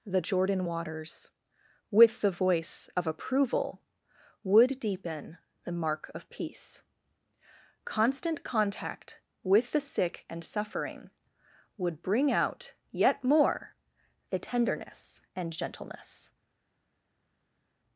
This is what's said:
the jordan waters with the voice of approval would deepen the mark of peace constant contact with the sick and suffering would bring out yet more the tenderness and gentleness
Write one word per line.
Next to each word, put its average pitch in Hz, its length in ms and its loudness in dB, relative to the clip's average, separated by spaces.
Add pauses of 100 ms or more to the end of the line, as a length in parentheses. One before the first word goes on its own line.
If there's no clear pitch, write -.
the 185 160 0
jordan 185 440 0
waters 160 640 -6 (600)
with 226 320 8
the 202 80 4
voice 175 640 0
of 170 120 0
approval - 720 0 (640)
would 240 360 6
deepen 165 600 -6 (240)
the - 80 -6
mark 160 420 -4
of - 160 -12
peace - 540 -10 (1000)
constant 262 600 -2
contact - 760 -4 (220)
with 196 280 4
the 294 100 0
sick - 480 -4
and 170 160 -10
suffering 170 640 -6 (720)
would 175 240 -2
bring 254 280 2
out - 420 -2 (180)
yet 240 320 2
more 269 520 2 (540)
the - 80 -2
tenderness - 840 -4 (140)
and 170 160 -4
gentleness - 800 -8 (1700)